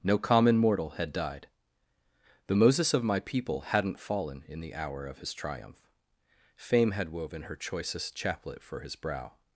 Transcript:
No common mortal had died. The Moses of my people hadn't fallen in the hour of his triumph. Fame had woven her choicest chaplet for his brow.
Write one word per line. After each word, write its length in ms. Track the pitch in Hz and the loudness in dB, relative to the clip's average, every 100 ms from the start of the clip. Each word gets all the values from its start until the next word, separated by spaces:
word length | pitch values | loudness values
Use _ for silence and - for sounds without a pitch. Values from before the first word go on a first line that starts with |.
No 140 | 92 104 | 2 0
common 400 | - 117 117 113 | 6 6 8 6
mortal 340 | 113 98 80 | 4 2 -2
had 220 | - 80 | -6 -4
died. 340 | 87 76 71 - _ _ _ _ _ _ _ _ _ - | -4 -6 -8 -16 _ _ _ _ _ _ _ _ _ 0
The 80 | |
Moses 380 | 101 117 139 156 | 6 6 6 2
of 100 | 135 | 2
my 160 | 113 98 | 2 0
people 420 | - 127 - 69 | -2 -4 -4 -6
hadn't 380 | - 107 98 - | 0 0 0 -6
fallen 440 | - 104 78 69 - | -4 -4 -4 -8 -12
in 120 | 80 | -10
the 140 | 82 | -10
hour 320 | - 76 69 | -6 -6 -6
of 140 | 69 67 | -8 -10
his 140 | - | -12
triumph. 540 | - 78 67 52 - _ _ _ _ _ _ _ | -8 -8 -8 -12 -20 _ _ _ _ _ _ _
Fame 360 | _ - 120 113 | _ 2 4 4
had 180 | 98 85 | 2 -4
woven 340 | 80 78 82 | -6 -6 -8
her 120 | 76 | -8
choicest 600 | 80 - 90 82 - - | -10 -6 -6 -6 -8 -8
chaplet 460 | - 101 82 76 - | -6 -4 -4 -8 -12
for 200 | - 67 | -12 -12
his 140 | 71 | -10
brow. 380 | - 80 69 62 _ _ | -8 -6 -6 -10 _ _